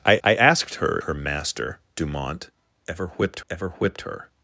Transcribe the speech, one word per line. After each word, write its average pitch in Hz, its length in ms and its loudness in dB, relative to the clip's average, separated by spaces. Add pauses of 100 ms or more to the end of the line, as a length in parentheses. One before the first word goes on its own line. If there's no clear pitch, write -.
I 107 180 8
I 107 120 6
asked 143 440 4
her - 240 0
her - 140 -4
master, 71 680 -6 (160)
Dumont, 73 540 -4 (380)
ever 90 280 -6
whipped 98 240 -2 (100)
ever 92 280 -6
whipped 98 240 0
her? - 280 -12 (140)